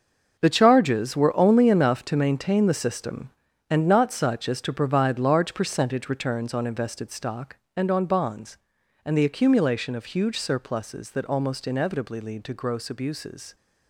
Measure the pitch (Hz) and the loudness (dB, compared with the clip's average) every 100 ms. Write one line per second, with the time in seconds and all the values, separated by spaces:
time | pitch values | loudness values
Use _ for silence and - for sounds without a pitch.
0 | _ _ _ _ 160 - 220 254 156 110 | _ _ _ _ 0 6 8 8 4 0
1 | 120 143 147 - 185 226 247 190 131 123 | -2 2 2 4 6 6 6 6 4 0
2 | - 147 143 139 - 202 208 147 117 - | -2 0 0 0 0 2 2 0 -4 -6
3 | - - - _ _ _ _ 156 160 208 | -10 -12 -14 _ _ _ _ 0 4 4
4 | 247 - 135 117 - 127 - 135 143 143 | 2 -2 -4 -2 -6 -6 -6 -4 0 2
5 | 131 120 131 160 170 - 196 - 127 127 | 2 0 2 2 0 -4 -4 -2 -2 -4
6 | - 131 139 117 117 123 120 113 117 - | -6 -6 -4 -4 -4 -4 -4 -4 -6 -8
7 | - - 127 113 139 - _ - 185 190 | -12 -8 -8 -8 -12 -18 _ -6 -2 0
8 | 180 190 135 104 110 - _ _ _ _ | 0 -2 -2 -8 -16 -20 _ _ _ _
9 | 156 156 147 - 262 254 147 117 - 120 | -2 0 0 2 4 4 2 -2 -4 -8
10 | - 180 214 220 - 131 - 113 110 - | -6 -2 -2 -4 -4 -4 -4 -6 -6 -14
11 | 113 135 - 139 135 131 - 131 175 151 | -10 -8 -4 -2 -2 -4 -6 -2 -2 -4
12 | 117 113 110 110 - 120 123 117 - 120 | -6 -10 -10 -10 -10 -8 -6 -6 -8 -8
13 | 131 151 - - - _ _ _ | -8 -8 -12 -16 -20 _ _ _